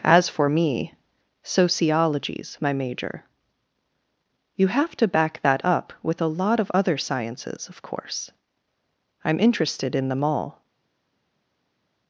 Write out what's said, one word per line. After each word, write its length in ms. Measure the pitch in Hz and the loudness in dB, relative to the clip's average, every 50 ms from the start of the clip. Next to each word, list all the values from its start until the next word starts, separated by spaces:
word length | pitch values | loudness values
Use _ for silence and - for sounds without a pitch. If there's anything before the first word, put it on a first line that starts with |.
| - | 6
As 260 | 156 165 180 175 - | 6 6 6 6 2
for 200 | - - 147 143 | 0 0 2 2
me, 460 | 147 165 170 151 127 92 - - - _ _ _ _ _ _ _ _ _ | 2 2 2 0 0 -2 -4 -6 -10 _ _ _ _ _ _ _ _ _
sociology's 1160 | _ - - - 180 175 - - 175 151 151 160 165 160 147 143 139 - - - - - - - | _ -2 2 2 2 2 2 0 2 2 4 4 2 2 0 -2 -4 -6 -10 -10 -12 -14 -8 -4
my 120 | 156 143 | -2 -2
major. 520 | 139 135 135 127 123 - - 85 - - _ _ _ _ _ _ _ _ _ _ _ _ _ _ _ _ _ _ _ _ _ _ _ _ _ _ _ | 0 -2 -2 -4 -4 -6 -6 -8 -8 -10 _ _ _ _ _ _ _ _ _ _ _ _ _ _ _ _ _ _ _ _ _ _ _ _ _ _ _
You 120 | - 190 | 2 2
have 280 | 185 196 269 320 330 - | 2 4 0 0 0 0
to 100 | - 233 | 0 0
back 320 | 185 - 156 160 156 - - | 2 2 2 0 0 -2 -2
that 200 | - 143 135 135 - | 0 0 0 2 2
up 300 | 180 170 131 - - - _ - | 2 0 0 -2 -6 -20 _ -4
with 180 | 160 165 - | -4 -2 0
a 60 | 170 | -2
lot 320 | 160 156 170 185 208 233 226 | -2 0 -2 0 0 0 0
of 120 | 196 - - | 0 0 0
other 240 | 185 190 190 151 | 0 2 2 -2
sciences, 720 | 135 - - 139 131 110 113 123 135 - - - - - - | -2 -2 -4 -4 -4 -4 -6 -8 -8 -10 -10 -10 -10 -12 -16
of 120 | - - | -16 -20
course. 500 | - - - - - - - - - - _ _ _ _ _ _ _ _ _ _ _ _ _ _ _ _ _ _ _ | -10 -8 -8 -8 -8 -10 -10 -10 -10 -12 _ _ _ _ _ _ _ _ _ _ _ _ _ _ _ _ _ _ _
I'm 160 | 160 160 165 | -2 0 4
interested 560 | 202 240 226 - 165 - - - - 127 139 | 4 4 4 2 -2 -4 -2 -6 -4 -2 -2
in 120 | 135 135 131 | -2 -2 -2
them 140 | 131 135 143 | -2 0 0
all. 380 | 151 151 117 78 147 - _ _ _ _ _ _ _ _ _ _ _ _ _ _ _ _ _ _ _ _ _ _ _ _ _ _ _ _ _ _ | 0 0 -2 -4 -6 -10 _ _ _ _ _ _ _ _ _ _ _ _ _ _ _ _ _ _ _ _ _ _ _ _ _ _ _ _ _ _